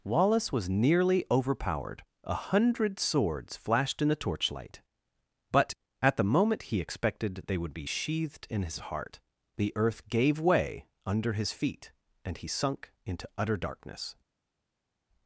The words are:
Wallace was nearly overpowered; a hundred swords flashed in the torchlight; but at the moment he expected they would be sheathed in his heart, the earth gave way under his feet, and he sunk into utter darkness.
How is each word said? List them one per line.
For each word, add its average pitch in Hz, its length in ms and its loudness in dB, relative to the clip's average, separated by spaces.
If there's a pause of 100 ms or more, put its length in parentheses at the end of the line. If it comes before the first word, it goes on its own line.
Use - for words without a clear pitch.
Wallace 190 480 2
was 104 160 0
nearly 170 600 4
overpowered; 101 720 0 (220)
a - 100 -4
hundred 214 680 2
swords 82 560 0
flashed 123 460 -2
in 151 60 2
the 147 80 4
torchlight; 73 640 -6 (720)
but - 240 2 (260)
at 131 160 4
the 113 60 2
moment 170 500 2
he 95 80 2
expected 95 640 -4
they 95 140 -2
would 82 140 -4
be 76 120 -8
sheathed 156 680 -4
in 107 140 0
his 80 160 -6
heart, - 400 -8 (380)
the 104 180 0
earth 110 320 0
gave 143 320 2
way 131 480 0 (180)
under 107 280 0
his 101 180 -2
feet, - 400 -6 (320)
and 87 140 -6
he 85 100 -12
sunk - 460 -4 (120)
into - 220 -6 (100)
utter 104 200 0
darkness. - 580 -10 (1120)